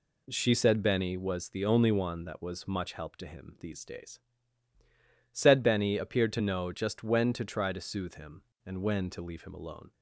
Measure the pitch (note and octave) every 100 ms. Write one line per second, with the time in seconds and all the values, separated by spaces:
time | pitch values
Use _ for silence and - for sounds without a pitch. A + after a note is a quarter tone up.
0 | _ _ - - B2 A#2 A#2 A2 G2+ F#2+
1 | F#2 F#2 F#2+ F2+ - F#2+ G2+ A#2 A#2 G2+
2 | F2+ E2+ E2+ - F2 F2 - F#2+ F2 -
3 | D#2+ - D#2+ D#2 D2 - E2+ D2+ - C2
4 | - - _ _ _ _ _ _ _ _
5 | _ _ _ - D3 C#3 A#2+ G#2+ G2+ G2+
6 | - B2+ A2+ A2 G2+ F#2 F2+ F2 A2 -
7 | A2 A#2 A#2+ A#2+ G#2+ - F#2+ F#2 - G2+
8 | F2+ - D2+ D#2+ _ _ G2 F#2+ G2+ G2+
9 | F2+ - E2+ E2 - D#2+ D#2+ D#2+ D#2+ _